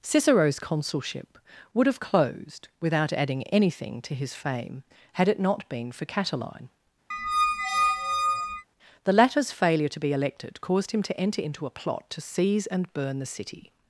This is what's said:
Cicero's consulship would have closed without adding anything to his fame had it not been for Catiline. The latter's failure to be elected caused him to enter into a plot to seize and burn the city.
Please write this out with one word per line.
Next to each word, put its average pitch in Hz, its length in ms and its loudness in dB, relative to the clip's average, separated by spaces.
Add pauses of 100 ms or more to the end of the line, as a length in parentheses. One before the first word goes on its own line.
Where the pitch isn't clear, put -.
Cicero's 214 540 6
consulship - 800 -4 (380)
would 240 100 6
have 269 140 2
closed - 680 0 (100)
without 156 340 0
adding 135 340 -2
anything 190 540 2
to - 140 -8
his 131 180 -6
fame 131 500 -6 (300)
had 185 140 4
it - 120 2
not 190 300 0
been 120 220 -8
for - 140 -10
Catiline. 135 640 -6 (2250)
The 196 100 2
latter's 254 380 4
failure 160 380 2
to 156 100 -8
be 147 140 0
elected - 480 -4
caused 190 300 0
him 208 120 0
to - 160 -6
enter 196 220 0
into 147 240 -6
a 123 60 -6
plot - 400 -6
to 156 100 -10
seize 196 460 0
and 185 260 -2
burn 135 260 -4
the 135 60 -6
city. - 480 -12 (160)